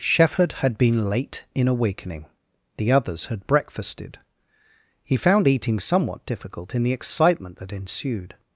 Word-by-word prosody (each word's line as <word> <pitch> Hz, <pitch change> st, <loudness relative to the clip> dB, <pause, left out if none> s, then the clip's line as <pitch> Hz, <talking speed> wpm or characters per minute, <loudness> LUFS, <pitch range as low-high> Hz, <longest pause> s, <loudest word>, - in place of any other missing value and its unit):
Shefford 170 Hz, +1 st, +3 dB
had 125 Hz, -5 st, +1 dB
been 115 Hz, -4 st, +3 dB
late 125 Hz, +7 st, -3 dB
in 125 Hz, -2 st, +1 dB
awakening. 100 Hz, -10 st, -2 dB, 0.5 s
The 110 Hz, +3 st, 0 dB
others 95 Hz, -12 st, +1 dB
had 105 Hz, -4 st, -7 dB
breakfasted. 150 Hz, +1 st, -1 dB, 0.9 s
He -, -, +1 dB
found 190 Hz, +8 st, +4 dB
eating 120 Hz, -5 st, +2 dB
somewhat 180 Hz, -, 0 dB
difficult 95 Hz, -6 st, -9 dB
in 120 Hz, -, 0 dB
the 120 Hz, +1 st, +1 dB
excitement 130 Hz, -, +1 dB
that 95 Hz, -, -12 dB
ensued. 100 Hz, +1 st, -5 dB
120 Hz, 140 wpm, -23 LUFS, 100-135 Hz, 0.9 s, found